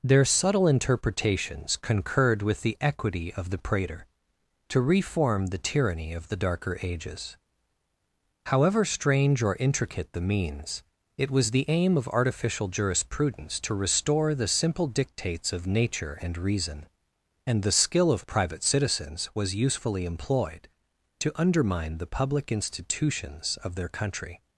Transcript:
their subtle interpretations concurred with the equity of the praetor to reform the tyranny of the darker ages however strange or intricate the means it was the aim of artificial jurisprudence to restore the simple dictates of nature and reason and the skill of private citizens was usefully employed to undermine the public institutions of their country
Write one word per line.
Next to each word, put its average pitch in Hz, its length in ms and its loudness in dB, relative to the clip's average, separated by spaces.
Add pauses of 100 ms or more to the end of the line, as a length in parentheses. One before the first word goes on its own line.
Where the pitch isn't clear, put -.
their 135 220 8
subtle 190 420 4
interpretations 110 1080 2
concurred 113 640 2
with 101 220 0
the 113 180 0
equity 90 540 -2
of 90 160 -6
the 95 80 -2
praetor 92 480 -2 (640)
to 131 120 2
reform 131 680 2
the 92 120 -4
tyranny 85 520 -2
of 85 180 -8
the 107 60 -4
darker 90 460 -2
ages - 560 -8 (1080)
however 180 360 4
strange 139 600 2
or 98 140 4
intricate 123 560 -2
the 87 140 -2
means 85 540 -2 (360)
it 135 120 -2
was 131 220 2
the 135 160 2
aim 170 300 2
of 120 100 0
artificial 117 640 0
jurisprudence 95 920 -2
to - 160 -4
restore 151 600 0
the 120 120 -2
simple 165 400 0
dictates 107 640 -4
of 87 160 -4
nature 95 540 0
and 87 160 -4
reason 85 500 -4 (580)
and 110 180 2
the 101 140 2
skill 170 360 4
of 98 120 -2
private 85 380 -2
citizens 82 720 -2
was 98 220 -2
usefully 110 480 0
employed 85 640 -4 (500)
to - 160 -2
undermine 98 640 2
the 82 100 -6
public 139 460 -2
institutions - 1120 -4
of 87 100 -4
their 90 140 -4
country 92 500 -8 (180)